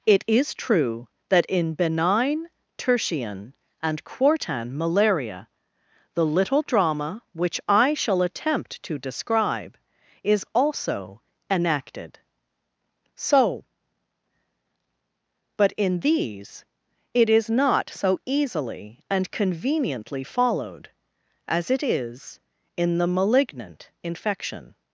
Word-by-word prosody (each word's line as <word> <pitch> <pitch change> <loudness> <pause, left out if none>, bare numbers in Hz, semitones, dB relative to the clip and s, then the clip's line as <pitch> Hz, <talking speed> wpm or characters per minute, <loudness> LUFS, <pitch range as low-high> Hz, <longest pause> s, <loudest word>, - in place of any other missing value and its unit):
It 200 -3 +6
is 250 +7 +2
true 125 - 0 0.2
that 180 -3 +5
in 170 -4 0
benign 195 - +1 0.3
tertian 130 - -1 0.3
and 155 -1 -2
quartan 140 - 0
malaria 165 - +1 0.7
the 165 - +2
little 190 - +2
drama 180 - 0
which 175 +1 -2
I 220 +8 +6
shall 200 -10 +1
attempt 275 - -2
to 155 - -5
describe 210 - -2 0.5
is 210 -1 +2
also 115 - -1 0.3
enacted; 170 -7 -2 1.0
so 275 -3 +3 1.9
but 200 -2 +3
in 185 -3 +1
these 115 - -2 0.5
it 235 -2 +5
is 220 0 +4
not 260 +4 +2
so 190 -1 0
easily 155 - -3
and 190 -2 0
conveniently 180 - -2
followed 245 - -2 0.6
as 170 +4 -1
it 265 +3 +1
is 125 - -4 0.4
in 175 0 +1
the 175 0 +2
malignant 180 - 0
infection. 175 +4 -5
185 Hz, 100 wpm, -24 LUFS, 150-235 Hz, 1.9 s, It